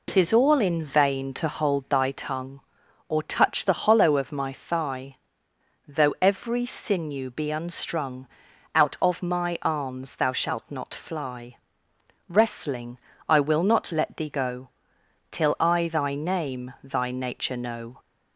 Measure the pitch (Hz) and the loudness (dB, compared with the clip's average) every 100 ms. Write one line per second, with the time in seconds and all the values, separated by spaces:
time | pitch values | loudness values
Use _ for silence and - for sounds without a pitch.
0 | - 190 175 226 277 294 190 170 151 151 | 2 2 4 4 6 4 2 0 2 2
1 | 143 135 135 131 151 - 151 143 - 139 | 4 0 -6 -4 -4 0 0 0 2 0
2 | 131 135 - 131 131 139 _ _ _ _ | 0 -4 -6 -6 -6 -14 _ _ _ _
3 | _ 156 - - - - - 165 - 220 | _ -4 -2 2 2 2 -2 0 4 6
4 | 170 143 135 143 135 131 - 170 151 131 | 6 4 0 -6 -6 -8 -4 -4 -2 -6
5 | 135 131 _ _ _ _ _ _ - 143 | -10 -18 _ _ _ _ _ _ -8 2
6 | 147 - 190 190 233 240 240 - - 185 | 2 4 2 2 -4 -2 -2 -6 -2 -2
7 | 156 139 131 123 151 151 170 - - 165 | -2 -6 -6 -4 -4 -4 -4 -4 -2 -4
8 | 139 127 127 - _ _ _ 160 147 - | -4 -8 -14 -20 _ _ _ 4 4 4
9 | 180 170 175 175 175 175 165 156 135 127 | 0 0 -2 -2 -2 -2 -2 -2 -4 -6
10 | 131 - 135 127 - 120 _ 139 - - | -10 -2 -2 0 -4 -4 _ -10 -8 -12
11 | - 160 135 123 120 - _ _ _ _ | -8 -6 -6 -8 -12 -18 _ _ _ _
12 | _ _ _ 180 220 - 151 123 120 120 | _ _ _ 2 2 0 -4 -4 -8 -14
13 | _ _ - 156 143 156 190 226 - 156 | _ _ 2 2 4 2 2 2 0 -2
14 | - - 156 147 127 123 131 _ _ _ | -2 -4 -6 -2 -4 -6 -14 _ _ _
15 | _ _ _ - 151 - 170 175 170 160 | _ _ _ 0 2 4 2 2 0 0
16 | 143 143 160 185 147 127 123 - 139 131 | -2 -2 -2 -2 -2 -6 -8 -14 -6 -4
17 | 123 127 127 - - 123 123 117 117 127 | -2 -4 -6 -4 -6 -4 -6 -8 -10 -14
18 | _ _ _ | _ _ _